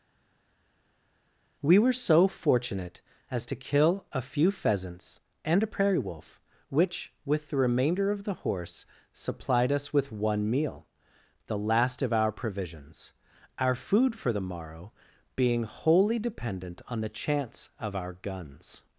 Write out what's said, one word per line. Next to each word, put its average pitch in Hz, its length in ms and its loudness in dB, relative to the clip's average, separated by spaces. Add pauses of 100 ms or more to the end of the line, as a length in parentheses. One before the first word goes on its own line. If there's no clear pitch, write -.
(1600)
We 160 160 6
were 240 160 6
so 170 360 4
fortunate 113 720 0 (300)
as 123 160 -4
to - 100 -4
kill 156 560 0
a 131 100 -4
few 156 300 2
pheasants 92 720 -4 (240)
and 180 180 2
a 214 40 -2
prairie 196 340 0
wolf, 92 400 -10 (280)
which, 165 440 0 (120)
with 147 240 -2
the 143 80 -2
remainder 139 540 2
of 202 140 -6
the 196 180 -6
horse, 92 420 -4 (280)
supplied 127 580 0
us 143 220 -2
with 139 180 2
one 107 400 0
meal, 135 360 -4 (600)
the 107 120 -2
last 113 440 2
of 113 100 0
our 110 200 2
provisions; 82 800 -8 (440)
our 127 200 0
food 247 400 2
for 123 160 0
the 104 80 0
morrow 85 500 -8 (460)
being 120 260 2
wholly 190 560 2
dependent 95 680 -6
on 117 100 -4
the 107 100 -2
chance - 600 -4 (100)
of 101 160 -6
our 90 200 -4
guns." 90 680 -10 (160)